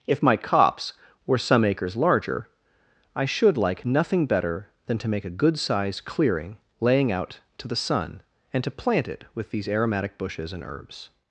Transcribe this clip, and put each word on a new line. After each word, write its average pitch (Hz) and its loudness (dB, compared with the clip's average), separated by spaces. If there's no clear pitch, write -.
If - 2
my 123 6
copse - 2
were 131 2
some 117 4
acres 98 -2
larger 120 0
I 135 -2
should 175 4
like 92 0
nothing 156 2
better 90 -2
than 117 0
to 117 -6
make 104 -2
a 95 -6
good 147 2
sized 101 -2
clearing, 101 -2
laying 127 2
out 92 -4
to - -12
the 117 -4
sun, - -4
and 131 -2
to - -4
plant 202 0
it - -10
with 113 -6
these 101 -4
aromatic 101 0
bushes 85 -6
and 87 -10
herbs. - -14